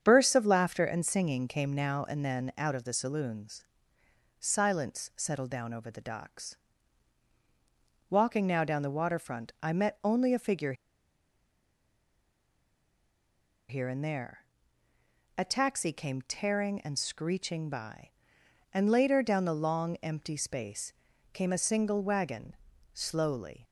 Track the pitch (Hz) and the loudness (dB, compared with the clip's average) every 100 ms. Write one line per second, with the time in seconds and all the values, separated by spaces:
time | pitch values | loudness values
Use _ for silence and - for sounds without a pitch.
0 | - 254 247 262 214 185 180 - 170 170 | 10 8 10 4 6 4 4 2 2 2
1 | 165 202 175 127 123 151 143 143 143 143 | 0 0 0 0 -2 -2 -2 0 0 -2
2 | - 147 139 127 127 - 151 131 120 117 | -2 -2 -2 -2 -4 -2 -2 -2 -4 -4
3 | 131 151 131 107 107 - _ _ _ _ | -2 -2 -4 -6 -10 -18 _ _ _ _
4 | _ _ _ _ - - 208 180 127 - | _ _ _ _ -4 2 2 2 -2 -6
5 | - - - 143 127 131 117 117 113 110 | -14 -8 -6 -4 -4 -6 -6 -8 -10 -12
6 | - 110 - - - - _ _ _ _ | -10 -10 -12 -14 -16 -16 _ _ _ _
7 | _ _ _ _ _ _ _ _ _ _ | _ _ _ _ _ _ _ _ _ _
8 | _ 190 233 220 190 170 160 151 143 147 | _ 4 4 2 2 2 2 0 0 -2
9 | 170 170 - 117 113 - 160 170 208 - | -2 -2 -4 -10 -10 -6 -2 2 0 0
10 | 208 233 254 247 - 175 147 131 _ _ | 0 2 2 2 0 -2 -2 -6 _ _
11 | _ _ _ _ _ _ _ _ _ _ | _ _ _ _ _ _ _ _ _ _
12 | _ _ _ _ _ _ _ _ _ _ | _ _ _ _ _ _ _ _ _ _
13 | _ _ _ _ _ _ - 135 127 131 | _ _ _ _ _ _ -10 -6 -4 -4
14 | 156 147 120 - _ _ _ _ _ _ | -4 -4 -6 -14 _ _ _ _ _ _
15 | _ _ _ - 185 233 269 - 170 - | _ _ _ -6 -2 0 0 0 -4 -4
16 | 147 131 - - 202 202 202 202 151 143 | -6 -6 -8 -4 -2 0 -2 -4 -6 -6
17 | - - 160 185 - 165 156 135 110 - | -6 -6 -4 -4 -4 -6 -6 -8 -10 -14
18 | - _ _ _ _ _ _ 190 202 240 | -20 _ _ _ _ _ _ 2 4 6
19 | 269 269 233 190 180 156 156 165 165 170 | 6 4 4 2 2 0 0 0 -2 -4
20 | 160 156 - 147 - 135 104 - - _ | -6 -6 -6 -6 -4 -6 -6 -10 -12 _
21 | _ _ _ - 185 180 - 220 214 208 | _ _ _ -4 -2 0 0 0 0 0
22 | 196 202 160 113 120 - - - - - | 0 0 -2 -6 -12 -18 -20 -20 -20 -10
23 | - 160 156 127 82 90 - | -4 0 0 -2 -6 -14 -20